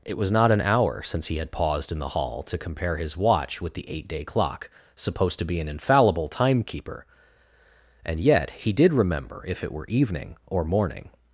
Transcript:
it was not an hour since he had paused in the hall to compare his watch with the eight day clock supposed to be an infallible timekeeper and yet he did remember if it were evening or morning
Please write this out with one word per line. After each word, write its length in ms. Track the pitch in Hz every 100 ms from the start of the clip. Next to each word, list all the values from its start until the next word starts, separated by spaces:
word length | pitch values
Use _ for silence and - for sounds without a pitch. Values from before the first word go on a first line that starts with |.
it 140 | - 98
was 140 | 98
not 200 | 110 113
an 100 | 104
hour 420 | 98 117 98 52
since 240 | - 82 -
he 100 | 80
had 140 | 80
paused 400 | - 80 73 -
in 80 | 78
the 100 | 69
hall 340 | - 65 58
to 140 | - -
compare 400 | 87 78 90 80
his 180 | 80
watch 460 | 82 104 87 69 -
with 140 | 85
the 140 | - -
eight 180 | 80 76
day 160 | 78
clock 460 | 73 117 78 78 - _ _ -
supposed 420 | - - 92 -
to 40 |
be 160 | 85 87
an 80 | 76
infallible 600 | 73 - 139 110 85 78
timekeeper 800 | - 127 131 - - - 57 - _ _ _ _ _ _ _ _ _
and 160 | - 80
yet 300 | 113 131 71
he 200 | - 117
did 220 | 98 175
remember 500 | 143 92 76 60 - -
if 160 | 90
it 100 | -
were 140 | 76 -
evening 480 | 117 127 78 - - _
or 180 | 92
morning 460 | 80 98 92 - - _ _